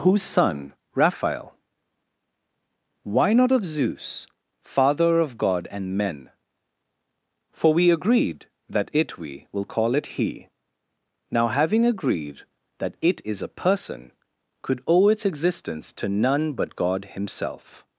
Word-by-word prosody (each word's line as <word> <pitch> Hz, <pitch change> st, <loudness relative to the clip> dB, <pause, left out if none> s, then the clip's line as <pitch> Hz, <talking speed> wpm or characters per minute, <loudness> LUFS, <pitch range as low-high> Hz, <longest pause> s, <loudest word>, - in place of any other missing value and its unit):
'Whose 190 Hz, +3 st, +4 dB
son, 70 Hz, -, +1 dB, 0.2 s
Raphael?' -, -, +1 dB, 1.5 s
'Why 105 Hz, -, +2 dB
not 250 Hz, +2 st, +5 dB
of 260 Hz, -4 st, +4 dB
"Zeus, 150 Hz, -8 st, -3 dB, 0.4 s
father 155 Hz, +5 st, +3 dB
of 145 Hz, -8 st, -1 dB
god 90 Hz, -5 st, 0 dB
and 95 Hz, -2 st, -6 dB
men"? 95 Hz, -10 st, -3 dB, 1.2 s
For 160 Hz, -, +3 dB
we 175 Hz, +2 st, +5 dB
agreed 220 Hz, +9 st, +1 dB, 0.2 s
that -, -, -2 dB
it 155 Hz, -, 0 dB
we 70 Hz, -4 st, -10 dB
will 100 Hz, 0 st, -3 dB
call 115 Hz, +3 st, -1 dB
it 145 Hz, -, -2 dB
he, -, -, -3 dB, 0.8 s
now, 115 Hz, 0 st, +2 dB
having 160 Hz, -, +3 dB
agreed 125 Hz, -, -1 dB, 0.4 s
that -, -, -4 dB
it 175 Hz, +2 st, +1 dB
is 105 Hz, -3 st, -4 dB
a -, -, -4 dB
person 120 Hz, -, -1 dB, 0.5 s
could 130 Hz, -2 st, -3 dB
owe 185 Hz, +5 st, +6 dB
its 215 Hz, -1 st, +1 dB
existence 170 Hz, -, -1 dB
to -, -, -5 dB
none 135 Hz, +9 st, +1 dB
but -, -, -4 dB
God 95 Hz, +2 st, -1 dB
Himself. 100 Hz, 0 st, -6 dB
135 Hz, 130 wpm, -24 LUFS, -, 1.5 s, owe